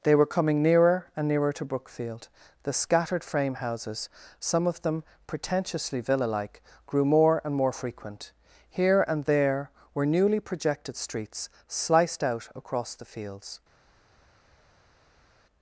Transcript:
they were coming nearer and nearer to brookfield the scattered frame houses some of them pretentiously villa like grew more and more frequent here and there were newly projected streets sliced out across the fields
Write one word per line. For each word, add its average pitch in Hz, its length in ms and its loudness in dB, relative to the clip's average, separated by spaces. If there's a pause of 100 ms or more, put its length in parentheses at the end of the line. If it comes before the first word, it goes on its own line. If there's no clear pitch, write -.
they 151 120 6
were 147 100 6
coming 151 380 0
nearer 170 520 4
and 151 120 -2
nearer 147 260 0
to 156 120 -8
brookfield 117 640 -8 (340)
the 139 100 -4
scattered 170 500 0
frame 139 320 -2
houses 117 540 -8 (300)
some 175 260 -2
of 175 160 -2
them 160 220 -2 (240)
pretentiously 160 760 -4
villa 135 240 0
like 104 380 -6 (240)
grew 143 180 0
more 156 380 4
and 147 100 -4
more 135 200 0
frequent 113 600 -10 (380)
here 185 380 2
and 151 180 -2
there 143 460 2 (240)
were 143 100 0
newly 190 340 2
projected 156 560 -4
streets - 540 -8 (180)
sliced - 560 2
out 120 320 -2
across 127 380 -6
the - 120 -16
fields 101 540 -12 (2000)